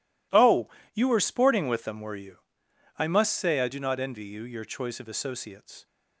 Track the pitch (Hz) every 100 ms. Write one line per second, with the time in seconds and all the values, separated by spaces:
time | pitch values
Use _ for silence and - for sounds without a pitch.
0 | _ _ _ 202 247 143 110 - _ -
1 | 262 226 - - 262 226 139 117 - 107
2 | 107 104 98 90 _ _ _ _ _ -
3 | 160 185 214 - 180 147 127 139 139 131
4 | 135 113 101 104 120 117 107 - 123 117
5 | 110 104 139 123 110 98 - - _ _
6 | _ _